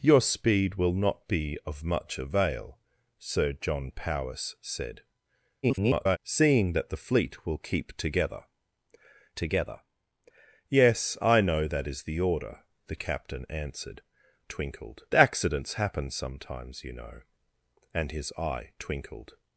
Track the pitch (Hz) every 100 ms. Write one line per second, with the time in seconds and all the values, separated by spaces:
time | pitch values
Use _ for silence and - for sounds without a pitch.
0 | 135 143 - - 113 101 95 95 90 92
1 | 101 - - 85 76 76 - 71 80 85
2 | - - 67 98 90 60 52 - _ _
3 | _ _ - - 73 69 - 71 67 -
4 | - 73 65 65 - - - - 62 -
5 | _ _ _ _ _ _ 127 - 107 82
6 | 98 90 - - 156 131 92 82 - -
7 | - 123 73 - - 78 - 80 - -
8 | 78 80 78 52 - _ _ _ _ _
9 | - - _ - 82 87 73 - _ _
10 | _ _ _ _ - _ _ 135 123 113
11 | - - 113 117 95 78 78 76 69 67
12 | - 80 90 80 - - _ _ - -
13 | - 69 - 64 64 78 73 - - 50
14 | _ _ _ _ _ - 71 - 57 57
15 | _ - 143 - 85 71 69 - 104 -
16 | 69 - 65 67 - 65 62 64 65 60
17 | 58 58 _ _ _ _ _ _ _ 85
18 | 73 76 69 - 80 64 - _ - 71
19 | - 57 - - _